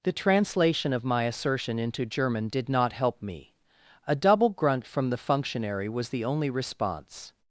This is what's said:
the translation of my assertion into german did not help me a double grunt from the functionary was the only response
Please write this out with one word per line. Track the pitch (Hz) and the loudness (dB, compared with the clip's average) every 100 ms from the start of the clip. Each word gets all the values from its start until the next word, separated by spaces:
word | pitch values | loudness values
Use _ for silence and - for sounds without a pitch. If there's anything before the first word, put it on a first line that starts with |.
the | 185 - | -4 -2
translation | 202 196 202 190 165 160 151 | 2 4 2 2 2 2 0
of | 127 | 0
my | 127 120 | 0 0
assertion | 117 - 147 135 - 113 | 0 -2 -2 -2 -2 -2
into | 117 - 117 | -2 -2 -4
german | - 131 113 110 | 0 0 0 -2
did | 135 123 | -4 0
not | 131 120 | 2 2
help | 117 127 - | 2 -2 0
me | 101 80 65 _ _ _ _ - - | -10 -10 -16 _ _ _ _ -12 -4
a | |
double | 147 196 208 233 | 2 4 6 4
grunt | 196 151 131 - | 2 0 0 -2
from | - 131 | -2 0
the | 123 | -2
functionary | - 143 135 123 107 101 104 | 0 0 0 -4 -2 -2 -2
was | 120 117 | -4 -4
the | 127 | -4
only | 113 151 143 | -2 -2 -2
response | 127 127 - 104 80 67 - - _ _ | -4 -6 -2 -2 -2 -10 -20 -20 _ _